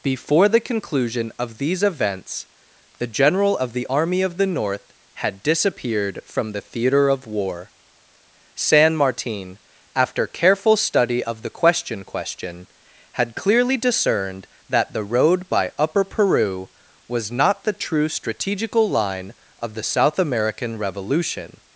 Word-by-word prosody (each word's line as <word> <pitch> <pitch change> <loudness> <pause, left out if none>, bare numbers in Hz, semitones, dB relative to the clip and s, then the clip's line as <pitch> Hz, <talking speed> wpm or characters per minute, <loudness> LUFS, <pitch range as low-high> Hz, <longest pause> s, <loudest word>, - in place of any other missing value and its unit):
Before 145 +8 +3
the 230 +2 +4
conclusion 125 - -2
of 115 -2 -6
these 175 +7 -1
events, 105 - -2 0.5
the 120 - -3
General 150 - +3
of 130 -3 -3
the 125 0 -4
Army 165 +7 +1
of 185 -2 -2
the 195 0 +2
North 105 - -4 0.2
had 95 +1 -4
disappeared 120 - 0
from 110 - -4
the 100 - -5
theatre 135 +6 +2
of 135 -2 -1
war. 95 -4 -5 0.8
San 155 +1 +6
Martin, 110 -9 -2 0.4
after - - +2
careful 195 +5 +4
study 125 - +2
of 115 -2 -6
the - - -6
question 125 - +1
question, 90 0 -8 0.4
had 120 -2 -1
clearly 245 +6 +3
discerned 100 - 0 0.2
that - - +1
the 105 - -3
road 160 - +2
by - - +1
Upper 160 +6 +2
Peru 100 - +1 0.4
was 115 -3 -3
not 160 +12 +2
the 215 - 0
true 155 -4 -1
strategical 215 +6 -1
line 95 - -2 0.3
of 115 -2 -6
the 110 0 -8
South 150 +8 +2
American 115 - -1
revolution. 105 - -3
130 Hz, 140 wpm, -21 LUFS, -, 0.8 s, San